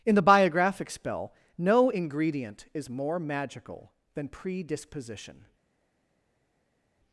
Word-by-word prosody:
In 220 -2 +4
the 205 - +5
biographic 190 -1 +5
spell, - - -8 0.3
no 235 +8 +5
ingredient 155 - -4
is 145 -4 -9
more 140 +8 -4
magical 140 -5 -8 0.2
than 145 -4 -8
predisposition. 150 - -10
160 Hz, 95 wpm, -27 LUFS, 140-190 Hz, 0.3 s, the